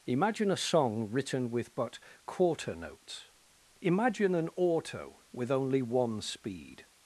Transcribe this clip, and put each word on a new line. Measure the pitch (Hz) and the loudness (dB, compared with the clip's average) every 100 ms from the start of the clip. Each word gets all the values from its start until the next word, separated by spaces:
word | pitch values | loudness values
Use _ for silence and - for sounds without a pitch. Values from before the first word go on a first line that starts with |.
| - | 0
Imagine | 127 202 220 202 | 2 2 2 0
a | 170 | 0
song | - 170 127 107 107 | 4 4 4 0 -2
written | 127 131 135 120 | -2 -2 -2 0
with | 120 110 | -2 -4
but | - 117 - - - | -4 -4 -6 -20 -16
quarter | - - 180 151 - | -12 2 2 2 -6
notes. | 82 80 - - - - _ _ _ _ _ | -8 -10 -14 -16 -16 -16 _ _ _ _ _
Imagine | 180 180 247 202 196 | 0 2 2 2 2
an | 175 165 | 2 0
auto | - 180 160 - 98 71 - - | 2 2 2 -2 -10 -12 -16 -14
with | 120 120 | -6 0
only | 135 135 135 | 0 2 0
one | 120 127 120 107 | 2 2 2 -2
speed. | - - 117 90 67 64 - _ | -6 -8 -8 -8 -12 -18 -20 _